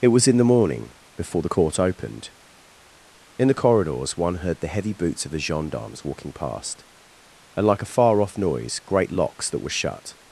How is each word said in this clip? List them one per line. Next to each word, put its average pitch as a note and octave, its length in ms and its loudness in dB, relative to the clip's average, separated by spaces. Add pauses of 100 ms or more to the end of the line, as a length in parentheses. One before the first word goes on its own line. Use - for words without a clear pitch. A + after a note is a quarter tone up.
It B2 60 4
was A#2+ 200 6
in B2 100 6
the B2 60 6
morning, F#2 520 2 (200)
before E2+ 280 -4
the E2+ 60 -4
court E2 300 0
opened. F2+ 540 -4 (1040)
In C3 120 4
the C3 40 4
corridors E2 640 2
one F2 180 0
heard F2 260 -4
the D#2+ 80 -6
heavy G#2 240 -4
boots F2 320 -4
of C#2+ 80 -10
the D#2+ 60 -4
gendarmes D2 680 -6
walking C#2+ 260 -8
past, - 540 -10 (720)
and G2 100 2
like G2+ 160 2
a G#2 40 -6
far A2+ 360 4
off G2 160 -2
noise C2+ 400 -4
great F#2+ 320 0
locks - 400 -2
that - 80 -6
were - 120 -8
shut. - 460 -8 (160)